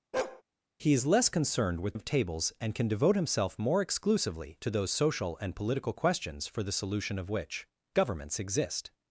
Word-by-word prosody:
He 150 -3 +5
is 135 -2 +3
less 215 - +7
concerned 130 - +1
with 105 +2 -3
of 110 - -10
tables, 85 - 0
and 110 -2 -4
can 115 -1 0
devote 110 - +4
himself 110 - 0
more 170 - +3
exclusively 165 - 0
to - - -2
those 100 -4 -1
social 105 - +1
and 95 -3 -4
political 115 +8 -2
questions 155 - -1
for 110 - -4
the 100 - -5
solution 100 +1 -2
of 95 - -6
which 105 -3 -5 0.3
Governments 75 +6 0
exist. 100 -1 -2
105 Hz, 170 wpm, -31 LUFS, 90-145 Hz, 0.3 s, less